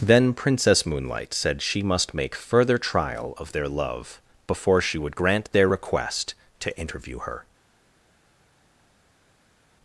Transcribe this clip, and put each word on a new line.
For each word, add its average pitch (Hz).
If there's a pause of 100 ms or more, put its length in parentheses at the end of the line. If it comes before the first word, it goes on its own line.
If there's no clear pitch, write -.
Then 120
Princess 120
Moonlight 64
said 71
she -
must 92
make 67
further 120
trial 110
of 78
their 73
love 67 (260)
before 92
she -
would 73
grant 98
their 98
request - (240)
to -
interview 65
her. 58 (2500)